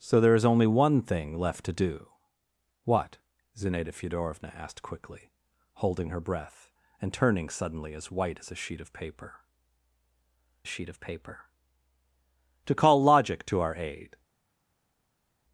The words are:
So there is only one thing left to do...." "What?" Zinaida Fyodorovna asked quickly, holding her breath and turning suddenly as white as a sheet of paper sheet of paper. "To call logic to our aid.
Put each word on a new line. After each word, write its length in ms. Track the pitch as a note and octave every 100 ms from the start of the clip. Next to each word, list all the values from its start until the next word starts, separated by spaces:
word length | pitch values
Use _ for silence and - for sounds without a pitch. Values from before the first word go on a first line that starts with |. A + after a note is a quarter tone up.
So 160 | - A#2+
there 140 | A2+
is 120 | A2+
only 200 | A#2 A#2
one 380 | A2+ A2+ D3 C#3+
thing 340 | - F2 D2+ E2
left 260 | F2+ -
to 60 | -
do...." 380 | E2+ F#2 C#2+ - _ _ _ _ _ _ _
"What?" 340 | - A2+ - - _ _ _
Zinaida 360 | G#2+ G2 F2 D#2+
Fyodorovna 600 | - F2+ E2+ E2 D2+ D#2+
asked 300 | - D#2+ -
quickly, 480 | - E2 - - _ _ _ _ _
holding 360 | - G2+ F2+ E2+
her 100 | F2
breath 520 | E2 E2+ D2 - _ _ _ _
and 140 | F#2+
turning 360 | - B2+ G2 D#2
suddenly 440 | - F2 D#2+ D#2
as 160 | D2+ -
white 300 | F2+ F2+ -
as 120 | -
a 40 |
sheet 260 | F#2+ - E2
of 120 | D#2+
paper 520 | - E2 - G#2 - _ _ _ _ _ _ _ _ _ _ _ _
sheet 240 | - - E2+
of 120 | E2+
paper. 500 | - E2 - - - _ _ _ _ _ _ _ _ _ _ _ -
"To 100 | C#3
call 260 | D#3 C#3+
logic 420 | C#3 D3 A#2 F2 -
to 140 | F#2+
our 140 | E2
aid. 420 | D#2+ D#2+ D2+ - - _ _ _ _ _ _ _ _ _ _ _ _ _